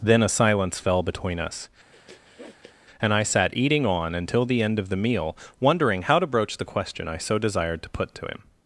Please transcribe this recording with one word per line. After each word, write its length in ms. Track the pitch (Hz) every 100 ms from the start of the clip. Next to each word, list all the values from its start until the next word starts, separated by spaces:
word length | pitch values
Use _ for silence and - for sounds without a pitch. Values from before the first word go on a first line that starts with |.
Then 200 | 104 113
a 60 | 107
silence 500 | - 110 104 92 -
fell 240 | 98 92
between 360 | 87 - 95 85
us, 300 | 80 - - _ - - - - _ - - - - _ - -
and 120 | 110
I 100 | 107
sat 340 | 107 107 92 117
eating 300 | 139 151 120
on 260 | 87 82
until 320 | 85 87 120
the 160 | 123 123
end 160 | 107 107
of 120 | 95
the 80 | 98
meal, 400 | 113 113 80 - - _
wondering 420 | 131 170 135 92
how 160 | 87 165
to 80 | 175
broach 300 | 123 107 -
the 80 |
question 420 | 92 104 92 - 85
I 100 | 82
so 220 | - 107
desired 440 | 107 98 85 82
to 60 | -
put 240 | - 92
to 100 | -
him. 220 | - - - _